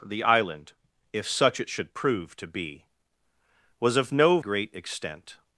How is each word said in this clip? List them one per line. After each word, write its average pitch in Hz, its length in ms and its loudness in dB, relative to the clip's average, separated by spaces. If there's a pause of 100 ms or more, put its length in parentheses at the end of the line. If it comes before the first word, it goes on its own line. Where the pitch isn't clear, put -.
The 104 200 -6
island, 98 500 2 (380)
if 104 160 -6
such - 320 2
it 117 100 -6
should - 240 -8
prove 104 440 -4
to 92 100 -14
be, 82 380 -10 (920)
was 120 180 2
of 131 140 0
no 165 280 6
great 101 360 -4
extent. - 640 -12 (200)